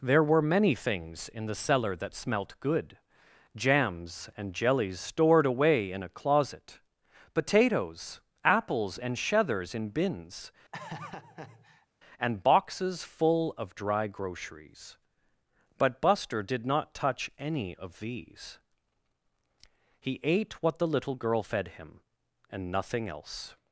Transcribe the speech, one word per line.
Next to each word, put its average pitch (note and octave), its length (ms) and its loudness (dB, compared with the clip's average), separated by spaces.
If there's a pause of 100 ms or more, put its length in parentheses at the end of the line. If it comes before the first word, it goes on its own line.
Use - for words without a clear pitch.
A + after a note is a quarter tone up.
There C#3 200 6
were D#3 180 4
many E3+ 320 4
things E2 560 -4
in A2 160 -6
the G#2+ 80 -4
cellar A2+ 420 0
that F#2 200 -8
smelt G#2 440 -4
good, C3+ 380 -4 (580)
jams G#2 800 0
and G2+ 200 -8
jellies A2+ 440 2
stored D#3+ 460 4
away B2+ 460 2
in F#2+ 100 -6
a F2+ 80 -8
closet, - 720 -2 (560)
potatoes, D#3+ 840 2 (240)
apples D3 540 2
and B2 180 -4
sheathers A#2+ 600 0
in A2 140 -4
bins, G#2 600 -6 (1700)
and A#2 240 -2
boxes F#3 600 2
full E3 540 0
of G#2+ 180 -10
dry G#2 320 -2
groceries, F2 880 -12 (840)
but C3 220 2
Buster D#3+ 420 2
did A2+ 240 -4
not C#3+ 280 0
touch - 440 -2
any C#3 380 -6
of F2+ 240 -14
these. A2 600 -12 (1400)
He C3 240 -6
ate F3 380 0
what D#3+ 160 0
the E3+ 100 0
little C#3 280 0
girl A2+ 280 0
fed F#2+ 380 -4
him, D#2 220 -18 (500)
and F#2 200 -6
nothing G2+ 380 -2
else. - 460 -12 (160)